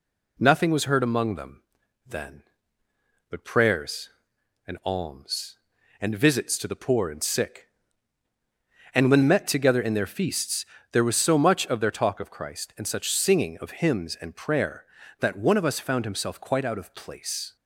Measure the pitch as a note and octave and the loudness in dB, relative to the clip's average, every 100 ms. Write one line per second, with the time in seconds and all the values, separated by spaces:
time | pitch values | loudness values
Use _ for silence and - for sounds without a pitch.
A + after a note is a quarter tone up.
0 | _ _ _ _ B2 D#3 E3+ D3+ C3 C#3 | _ _ _ _ 4 4 2 0 0 0
1 | B2 A#2 A2+ F2+ C2+ C#2 _ _ _ _ | 2 0 -2 -4 -10 -18 _ _ _ _
2 | _ D#2 C#2 D2 _ _ _ _ _ _ | _ -10 -10 -16 _ _ _ _ _ _
3 | _ _ _ F2 - A#2+ A2+ F2 C#2+ - | _ _ _ -14 -2 2 4 2 -4 -12
4 | - _ _ _ _ _ - F2+ F#2+ F#2+ | -14 _ _ _ _ _ -14 -8 -4 -4
5 | E2 C2 C#2+ - - _ _ _ _ _ | -6 -12 -10 -10 -10 _ _ _ _ _
6 | G2+ G#2 D3 B2 - - G2+ F#2+ - B2 | -6 2 2 2 -4 -6 -6 -8 -2 0
7 | F2 D2+ - - G#2 - _ _ _ _ | 0 -4 -4 -2 -4 -6 _ _ _ _
8 | _ _ _ _ _ _ _ _ - B2+ | _ _ _ _ _ _ _ _ -2 4
9 | C3 C#3 C#3 G3 G3 C#3+ C3+ B2 A2+ G#2+ | 6 6 6 4 2 2 4 2 2 0
10 | F#2+ - F3+ - - - - - _ B2 | -2 -2 -2 -2 -4 -6 -8 -20 _ 2
11 | A#2+ - - D#3 D#3+ F#3 - A#2+ G#2+ - | 2 2 2 6 6 4 0 0 0 0
12 | A2 - - - D2 D2+ - - G#2+ G#2 | -2 -2 -12 -10 -10 -10 -14 -10 -8 -6
13 | - - - F#3+ F2 E2 - - E3 A2+ | -4 -2 2 2 0 -6 -14 -2 0 0
14 | E2 - E2 - - D3+ F2 - _ - | -4 -10 -12 -10 -4 -2 -2 -6 _ -20
15 | - _ A2 F#2+ B2 D3 D#3+ - - B2+ | -20 _ -4 0 0 2 0 -4 -4 -2
16 | A2 F#2+ F#2+ - - C3+ C3 F#2+ E2+ - | -2 -6 -8 -10 -4 -4 -2 -8 -10 -16
17 | - C#2+ - - - _ | -16 -12 -10 -8 -10 _